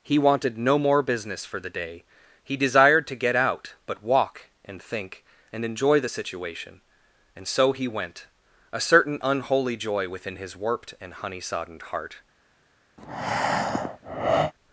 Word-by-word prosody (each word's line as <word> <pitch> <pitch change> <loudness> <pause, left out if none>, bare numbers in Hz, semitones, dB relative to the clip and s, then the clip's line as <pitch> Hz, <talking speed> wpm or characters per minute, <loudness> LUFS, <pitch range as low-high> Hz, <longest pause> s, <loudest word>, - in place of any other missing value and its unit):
He 145 - +1
wanted 140 -5 +3
no 130 +5 +3
more 145 0 +4
business 110 -8 -4
for - - -7
the - - -9
day. 85 +1 -8 0.4
He 140 - -5
desired 135 +2 +7
to 135 - -7
get 120 0 +1
out 125 +1 +1
but - - -8
walk - - +1 0.2
and 95 -3 -14
think 100 -2 -8 0.3
and 110 +1 -6
enjoy 135 +6 +3
the 125 - -3
situation. - - -8 0.5
And 95 +2 -11
so 130 0 +4
he 130 -1 -4
went, 105 -7 -8 0.5
a - - -4
certain 145 -3 +6
unholy 135 -2 0
joy 105 -4 -3
within 95 +1 -9
his 95 0 -11
warped 110 +5 -4
and 90 -3 -14
honey 95 -1 -9
soddened 85 -1 -7
heart. - - -9
120 Hz, 145 wpm, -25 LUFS, 95-135 Hz, 0.5 s, desired